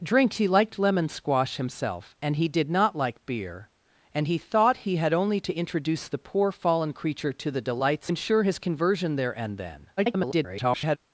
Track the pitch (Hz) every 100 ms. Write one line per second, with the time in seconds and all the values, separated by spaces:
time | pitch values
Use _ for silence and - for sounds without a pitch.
0 | 165 254 254 - 202 190 220 - 196 190
1 | 160 - - 131 131 - 127 - 117 87
2 | - _ 147 147 165 160 147 180 208 156
3 | 127 - - 120 90 87 104 _ _ _
4 | _ 151 151 170 - 220 226 - 196 175
5 | 156 165 202 208 - 160 170 165 143 160
6 | - 143 - 196 202 - 175 165 156 139
7 | 165 - 147 - 151 131 117 120 135 151
8 | - 175 - 220 196 175 180 147 170 190
9 | 175 139 127 117 110 98 87 73 - -
10 | 202 208 165 165 143 98 131 - 156 147
11 | _